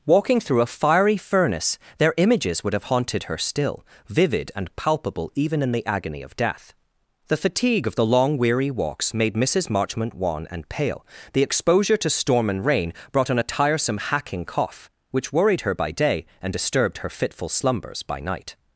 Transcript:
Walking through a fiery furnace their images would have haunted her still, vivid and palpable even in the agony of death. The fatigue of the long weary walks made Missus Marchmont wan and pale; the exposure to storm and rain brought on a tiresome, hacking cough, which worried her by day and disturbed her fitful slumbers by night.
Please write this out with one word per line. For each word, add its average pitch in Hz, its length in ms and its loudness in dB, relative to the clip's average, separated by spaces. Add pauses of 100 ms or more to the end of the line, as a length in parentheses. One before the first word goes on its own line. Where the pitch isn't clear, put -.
Walking 202 320 4
through 123 220 2
a 120 100 0
fiery 190 460 2
furnace 156 600 0 (220)
their 160 180 4
images 170 460 2
would 101 100 0
have - 180 -4
haunted 123 360 0
her 80 120 -6
still, - 480 -4 (220)
vivid 107 480 0
and 95 220 -6
palpable 101 580 -2
even 151 260 0
in 127 120 0
the 120 120 -2
agony 85 380 -4
of - 140 -16
death. - 360 -4 (540)
The 156 160 0
fatigue 196 420 0
of 104 120 -2
the 113 80 4
long 127 320 4
weary 123 340 2
walks 87 420 -4
made 110 220 0
Missus 131 340 0
Marchmont 110 460 -2
wan 82 360 -4
and 85 180 -10
pale; - 360 -4 (280)
the 135 100 4
exposure 190 540 2
to 165 120 -2
storm 120 400 2
and 95 160 -2
rain 101 280 0 (180)
brought 131 180 0
on 123 100 2
a 117 100 -2
tiresome, 143 500 0
hacking 98 480 -4
cough, - 420 -4 (220)
which - 220 -4
worried 185 300 2
her 95 120 0
by 78 160 -2
day 92 360 0 (140)
and 92 140 -4
disturbed - 460 0
her 87 100 -8
fitful - 400 -4
slumbers 123 540 -2
by 69 180 -8
night. 82 340 -6 (220)